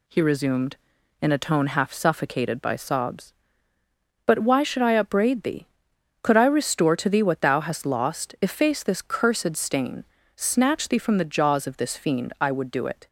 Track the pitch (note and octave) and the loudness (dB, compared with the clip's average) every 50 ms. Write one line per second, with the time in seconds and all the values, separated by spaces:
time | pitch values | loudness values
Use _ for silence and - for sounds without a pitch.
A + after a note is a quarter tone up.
0 | _ _ - F#3 D#3+ D3+ D3 C3 C#3+ C3+ C3 B2+ B2+ C3+ - _ _ _ _ _ | _ _ 0 2 2 2 0 0 0 -2 0 -2 -2 -4 -6 _ _ _ _ _
1 | _ _ _ _ - D#3 D3 C3+ - - D#3+ D3 C#3 C#3+ - D3+ C3 - - - | _ _ _ _ 0 0 0 0 0 0 0 0 0 0 0 -2 -2 -2 -4 0
2 | - E3 D#3 - - - - C3+ A#2+ A#2 A#2 - - A2 A2 - - - D3 C3 | 0 0 0 0 -8 -6 -4 -4 -2 -2 -4 -4 -4 -6 -6 -6 -4 -4 -2 -2
3 | B2 B2 - - - - _ _ _ _ _ _ _ _ _ _ _ _ _ _ | -2 -4 -8 -12 -18 -20 _ _ _ _ _ _ _ _ _ _ _ _ _ _
4 | _ _ _ _ _ - A3+ A#3+ A3 A#3+ B3+ C4+ D4 - - C4 B3 A#3 A3+ A3 | _ _ _ _ _ 2 2 4 4 4 4 4 2 0 0 0 2 4 4 2
5 | G#3 _ - G3+ G#3 B3 C4+ G#3+ - - - - - _ _ _ _ _ _ _ | 2 _ 0 2 2 2 0 -2 -4 -8 -8 -8 -14 _ _ _ _ _ _ _
6 | _ _ _ _ - - A3 A3 A#3+ C#4 D4 D4+ C4+ - - - F3 D#3+ E3 - | _ _ _ _ 2 4 6 6 6 6 4 2 0 -2 0 2 4 2 2 2
7 | - G3+ F#3+ G#3+ G#3+ F#3 D#3+ _ - C#3+ C3+ D3+ D3+ E3 D#3 - - C#3+ C3+ A#2 | 0 0 2 2 2 2 0 _ 2 2 2 2 0 -4 -8 -6 -4 -4 -2 0
8 | A#2+ D3 E3+ - - - - _ - F#3 - - D4+ D4+ C#4+ - - - F#3 - | 0 -2 -2 -6 -12 -14 -6 _ -4 -4 0 0 0 0 0 -2 -2 -4 -4 -4
9 | - _ - - - A#3 A3+ - - F3 D#3 - - - - C3+ B2+ - - - | -6 _ -4 0 0 0 0 0 -4 -4 -4 -4 -6 -4 -2 -4 -4 -4 -8 -12
10 | - _ _ _ _ _ _ - - - - B3 B3+ C4+ D#4 - - - B3+ A#3 | -16 _ _ _ _ _ _ -8 -6 -2 2 2 2 2 0 -2 -2 -2 -2 -2
11 | - - G#3+ F#3+ E3+ D3+ - - D3+ D3 C#3+ C#3+ - C#3 C3 - B2 - - - | 0 0 0 0 0 -2 0 2 2 2 2 0 -2 -6 -6 -6 -6 -6 -6 -4
12 | - D#3 C3+ B2 B2 - - _ D3+ C#3 C3+ C3+ C3 B2+ - C3 A2+ B2+ - _ | -2 -2 -2 -2 -4 -8 -4 _ -2 -2 0 -2 -4 -4 -4 -4 -4 -4 -6 _
13 | - _ | -14 _